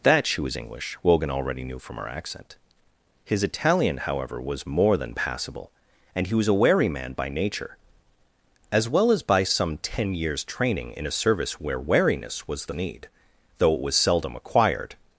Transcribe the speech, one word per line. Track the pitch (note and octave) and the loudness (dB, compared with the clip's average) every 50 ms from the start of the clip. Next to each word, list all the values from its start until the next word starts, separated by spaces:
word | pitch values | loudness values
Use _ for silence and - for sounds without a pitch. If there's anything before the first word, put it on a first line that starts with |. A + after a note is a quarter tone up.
| - | 6
That | C3+ D3+ D3+ - | 6 4 4 2
she | - - - | -2 -4 -2
was | D2 C2 B1 | -4 -4 -4
English, | B1+ A#1 A1+ A1 A#1+ - - - - - | -6 -8 -10 -12 -10 -10 -12 -12 0 4
Wogan | F2 E2+ D#2+ D#2 C#2+ | 6 6 6 4 0
already | C2+ C#2 C2 C2 C2 C2 B1+ | -2 -2 -2 -4 -4 -6 -6
knew | B1+ B1+ B1+ | -8 -10 -10
from | - - B1 | -10 -10 -10
her | A1 G1+ | -8 -8
accent. | A1+ B1+ D2 - - - - - _ - _ _ _ _ _ _ _ _ _ _ _ _ _ _ | -8 -8 -10 -10 -10 -14 -14 -16 _ -20 _ _ _ _ _ _ _ _ _ _ _ _ _ _
His | - A2 G2+ G2+ | -2 0 0 0
Italian, | F#2 - - - D#3 F3 F#3 C#3+ F#2 C#2+ | -2 -2 0 2 2 4 4 2 0 0
however, | C2 - - C#2+ C2+ C2 B1 B1 A#1+ | -2 -4 -4 -2 -2 -4 -6 -6 -6
was | B1+ C#2 C#2+ C2+ - | -6 -6 -6 -6 -6
more | C2+ C#2 E2 F#2+ G#2+ G2+ | -2 2 4 4 6 4
than | D#2 C2 A#1 A#1+ | 2 0 -6 -6
passable, | - - C#2 B1 - - - A#1 A1 G1+ - _ _ _ _ _ _ _ _ _ | -4 -4 -4 -4 -6 -8 -10 -10 -12 -14 -14 _ _ _ _ _ _ _ _ _
and | F#2 F#2+ | -4 -2
he | F2+ A2+ | 0 0
was | A2 G#2+ | 2 4
a | G#2+ G2+ | 4 4
wary | G2 A2+ D3 F#3 G3 C#3 F#2 | 4 6 4 4 4 2 0
man | D2 C2 B1+ B1+ C2+ | 0 -4 -8 -8 -6
by | - C2+ C#2 | -6 -6 -4
nature | C#2 D2+ F#2+ G#2 - - - - - _ _ _ _ _ _ _ _ _ _ _ _ _ _ _ _ _ _ _ G#2+ | -2 -2 -2 -2 -2 -6 -10 -12 -14 _ _ _ _ _ _ _ _ _ _ _ _ _ _ _ _ _ _ _ 0
as | A2 A2 | 2 2
well | A2+ C3 F3+ A3 A#3+ | 2 2 4 4 4
as | A3+ D#3+ | 4 2
by | - - G2 F#2+ F#2+ | 2 2 2 2 4
some | - - - F#2+ E2 D2+ | 2 0 0 0 -2 -2
ten | D#2 - - - - G#2+ G2 F#2+ | -4 -6 -6 -4 -2 -2 -2 -2
years' | E2+ D#2+ D#2 D2 C#2 - | -2 -2 -2 -2 -4 -6
training | - - - B2 B2+ G#2 D2 A#1+ A#1+ G#1+ | -10 -4 -2 0 0 0 -2 -4 -8 -10
in | - D#2 | -8 -6
a | D2 | -6
service | - - - A2 A2 F2 C2+ - - - | -4 0 2 2 2 2 -2 -6 -6 -6
where | D2+ D2 C2+ | -4 -4 -4
wariness | B1+ C#2 D2+ F#2+ D3 F#3+ E3 F#2 C2 A1+ A1+ - - - | -4 0 2 2 4 4 2 0 0 -4 -10 -10 -10 -6
was | - D2+ C#2+ - | -6 -6 -6 -6
the | - | -8
need, | - F#2 F#2+ E2+ A1 - - - _ _ _ _ _ _ _ _ _ | -6 -4 -6 -6 -6 -10 -18 -20 _ _ _ _ _ _ _ _ _
though | _ F2+ D#2+ D#2+ | _ 4 4 4
it | B1+ | 2
was | C#2 C#2 - | -2 -2 0
seldom | - - G2 F2 E2+ - C#2 A#1+ | 2 2 2 2 2 0 -4 -10
acquired. | A#1 _ - - A#2+ A2+ G2 C2 - G#1+ - - _ _ _ _ | -10 _ 2 4 4 4 4 2 -2 -8 -12 -14 _ _ _ _